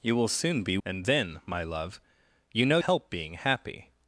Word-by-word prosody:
You 115 Hz, -1 st, +1 dB
will 120 Hz, -1 st, +3 dB
soon 160 Hz, 0 st, +1 dB
be 95 Hz, +1 st, 0 dB
and 95 Hz, -1 st, -6 dB
then, 115 Hz, -, +2 dB
my 90 Hz, -1 st, -4 dB
love, 80 Hz, -1 st, -7 dB, 0.5 s
you 120 Hz, +3 st, +4 dB
know 155 Hz, +5 st, +6 dB
help 180 Hz, -5 st, +1 dB
being 85 Hz, -1 st, -7 dB
happy. 85 Hz, -, -2 dB
105 Hz, 190 wpm, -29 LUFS, 85-135 Hz, 0.5 s, know